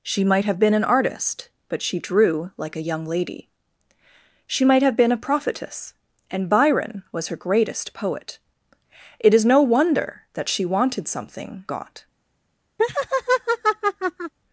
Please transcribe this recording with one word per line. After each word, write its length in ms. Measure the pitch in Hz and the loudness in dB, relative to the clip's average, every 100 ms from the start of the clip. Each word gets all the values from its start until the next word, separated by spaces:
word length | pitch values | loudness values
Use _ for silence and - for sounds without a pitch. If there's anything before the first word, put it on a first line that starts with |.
She 200 | - - | -4 0
might 220 | 196 190 | 2 2
have 140 | 208 180 | 2 2
been 140 | 214 | 4
an 100 | 214 | 4
artist, 640 | - 254 202 - - - - _ _ | 2 2 2 -4 -8 -8 -16 _ _
but 120 | 156 | -8
she 180 | - 175 | -4 -6
drew 520 | - 185 208 160 175 - | -2 2 2 2 -6 -10
like 180 | 156 | -10
a 60 | 156 | -8
young 240 | 160 160 | -6 -6
lady; 440 | 160 170 180 - _ _ _ _ _ _ _ _ _ _ _ | -4 -4 -4 -8 _ _ _ _ _ _ _ _ _ _ _
she 180 | - | 2
might 160 | 262 262 | 4 4
have 160 | 269 233 | 4 4
been 140 | 233 | 2
a 60 | 233 | 2
prophetess, 760 | - - - - - - - _ _ _ _ | -2 -2 -2 -8 -12 -14 -18 _ _ _ _
and 180 | 190 185 | -6 0
Byron 540 | 208 294 226 - 196 _ | 4 4 2 -2 -12 _
was 160 | 165 160 | -10 -8
her 80 | |
greatest 580 | 160 175 214 220 - - | -8 0 0 0 -4 -12
poet. 460 | - 202 - - - _ _ _ _ _ - - _ | -6 -6 -6 -10 -20 _ _ _ _ _ -20 -20 _
It 120 | 214 | 4
is 140 | 226 | 6
no 160 | 220 269 | 6 4
wonder 640 | 269 233 339 294 - - _ | 4 4 2 0 -2 -10 _
that 160 | - - | -8 -6
she 160 | - | -4
wanted 420 | 180 190 254 220 151 | -2 0 0 -4 -8
something 580 | 135 107 - - 190 190 | -10 -10 -14 -14 -14 -10
got. 360 | 139 - - _ _ _ _ _ _ _ _ 480 - 523 539 - 494 - 466 427 403 415 - 370 _ 349 _ _ | -10 -10 -20 _ _ _ _ _ _ _ _ -2 -2 -4 -4 0 0 0 -2 -2 0 -4 -4 -6 _ -14 _ _